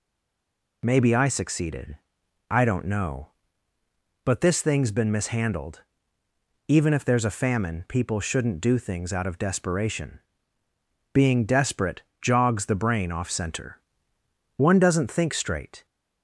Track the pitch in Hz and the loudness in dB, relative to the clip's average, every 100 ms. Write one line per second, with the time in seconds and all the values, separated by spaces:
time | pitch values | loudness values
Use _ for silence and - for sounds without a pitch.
0 | _ _ _ _ _ _ _ _ 113 131 | _ _ _ _ _ _ _ _ 0 4
1 | 120 117 139 - 95 - 82 64 58 76 | 4 4 2 -2 -6 -6 -6 -8 -12 -16
2 | _ _ _ _ _ 117 120 92 90 101 | _ _ _ _ _ 2 2 0 -2 -2
3 | 90 67 71 _ _ _ _ _ _ _ | -4 -6 -12 _ _ _ _ _ _ _
4 | _ _ - 127 175 170 156 143 123 104 | _ _ -2 2 2 2 0 0 0 0
5 | 110 107 - 117 113 85 71 - _ _ | 0 -2 -2 -2 -2 -4 -8 -14 _ _
6 | _ _ _ _ _ _ - 151 151 143 | _ _ _ _ _ _ 2 4 4 0
7 | - 123 107 - 131 120 90 85 - 127 | 2 0 0 -2 -2 0 -2 -6 -4 -4
8 | 117 107 - 135 123 82 117 123 - 90 | -2 -4 -2 -2 -2 0 0 0 -2 -6
9 | 87 92 92 87 101 - 92 90 110 - | -4 -4 -4 -4 -4 -4 -4 -2 -2 -4
10 | 76 - _ _ _ _ _ _ _ _ | -12 -16 _ _ _ _ _ _ _ _
11 | _ 135 135 123 104 127 135 - 92 - | _ 4 4 4 2 2 2 -2 -4 -4
12 | _ _ - 123 123 110 - 98 113 117 | _ _ 0 2 2 0 -2 0 0 0
13 | 87 85 90 - 82 - - - _ _ | -2 -4 -6 -6 -6 -8 -14 -18 _ _
14 | _ _ _ _ _ - 147 190 180 165 | _ _ _ _ _ 0 4 6 6 2
15 | 123 - 170 - - 78 - - _ _ | -2 -2 -2 -4 -4 -6 -8 -20 _ _
16 | _ _ | _ _